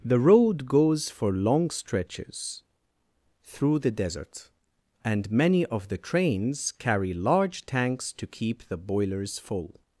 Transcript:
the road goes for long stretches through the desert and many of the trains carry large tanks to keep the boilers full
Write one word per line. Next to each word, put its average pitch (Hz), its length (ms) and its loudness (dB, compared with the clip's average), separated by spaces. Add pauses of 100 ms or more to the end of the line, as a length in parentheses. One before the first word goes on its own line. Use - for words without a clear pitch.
the 123 160 4
road 185 460 6
goes 151 440 4
for 104 220 -2
long 117 380 2
stretches - 920 -8 (800)
through 147 360 0
the 135 120 0
desert 87 580 -6 (560)
and 104 240 -2
many 170 360 2
of 98 240 -6
the 95 80 -4
trains 143 760 -2
carry 98 420 -2
large 165 520 0
tanks 127 480 -4
to - 120 -10
keep - 420 -6
the 95 100 -6
boilers 98 600 -4
full - 440 -10 (180)